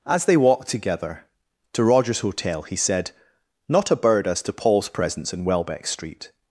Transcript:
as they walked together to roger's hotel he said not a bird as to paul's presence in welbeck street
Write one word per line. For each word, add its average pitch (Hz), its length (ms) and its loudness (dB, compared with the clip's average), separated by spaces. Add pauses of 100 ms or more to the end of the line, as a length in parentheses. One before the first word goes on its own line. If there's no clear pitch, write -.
as 170 200 0
they 180 120 6
walked 127 300 4
together 85 580 -6 (480)
to 120 100 2
roger's 120 380 4
hotel 90 420 -4
he - 120 -10
said 90 360 -2 (580)
not 185 220 2
a 165 40 4
bird 107 320 2
as 87 160 -2
to 104 100 -6
paul's 104 360 0
presence 80 440 -6
in 90 120 -8
welbeck 87 420 -2
street - 440 -12 (200)